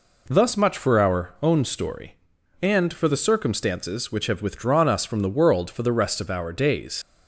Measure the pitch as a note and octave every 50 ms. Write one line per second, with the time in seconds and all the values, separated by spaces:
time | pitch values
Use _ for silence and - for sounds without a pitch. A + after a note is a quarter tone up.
0 | _ _ _ _ _ - B2 F3 A#3+ A#3+ - G#3 G3+ F#3 - - - C3+ A#2+ G#2+
1 | G2+ F#2+ F2+ F2+ F2 - - _ C#3+ D#3+ E3+ D#3 B2 - - - F2+ D2+ - -
2 | - - - _ _ _ _ _ _ _ _ _ - F#3+ G#3 G3 F3 E3+ - -
3 | - D#3 C#3+ C3+ - - A3 G#3+ - C3 G2+ - - G#2 F2+ - - E2+ F#2 A#2+
4 | - - - G#2+ - - G#2+ E2+ G#2 G2 - - - A#2+ C#3 D#3+ E3 C#3+ G#2+ F#2+
5 | - - A#2+ G#2+ G2+ F#2+ G2+ C#3 E3 E3 G#2+ F2+ F2 F2 - - A2+ A#2+ A#2+ A#2
6 | G2+ - - - G2 F#2 F#2+ F2+ E2+ E2+ F2 - C#3 D3 B2 D2+ A1+ - - -
7 | - _ _ _ _